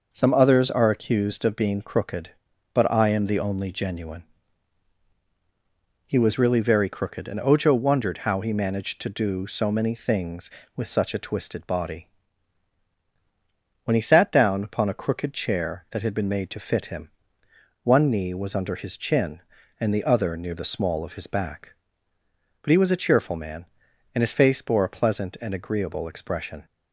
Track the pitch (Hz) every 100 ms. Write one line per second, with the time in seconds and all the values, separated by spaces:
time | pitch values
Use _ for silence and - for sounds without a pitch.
0 | _ - 131 127 135 127 123 123 113 104
1 | - 110 101 - 117 104 104 101 - 120
2 | - 90 82 _ _ _ _ - 117 113
3 | 110 107 101 104 104 98 98 92 95 85
4 | 80 85 - _ _ _ _ _ _ _
5 | _ _ _ _ _ _ _ _ _ _
6 | _ 131 113 117 123 123 110 107 98 -
7 | 95 - - 107 131 147 160 127 135 143
8 | 107 85 110 98 113 104 95 98 - -
9 | 110 101 107 92 95 - 104 107 113 113
10 | - 104 85 87 - - _ - - -
11 | 95 - - 98 - 87 - 90 82 82
12 | - _ _ _ _ _ _ _ _ _
13 | _ _ _ _ _ _ _ _ - 113
14 | - 160 202 143 107 98 101 - 104 95
15 | - 127 - - - 92 82 87 _ 107
16 | 107 104 98 101 92 - - 107 - 80
17 | 78 _ _ _ _ _ _ _ 120 131
18 | 151 107 90 90 98 101 92 92 98 -
19 | - 151 85 78 _ _ _ _ 110 104
20 | - 120 92 82 87 82 85 - 95 80
21 | 82 - - 98 85 73 - _ _ _
22 | _ _ _ _ _ _ - 170 185 180
23 | - 131 - 82 78 78 87 _ _ _
24 | _ 120 117 - 135 131 - 110 92 -
25 | 113 101 92 - 113 95 - 107 90 80
26 | 82 - - 85 - 76 - _ _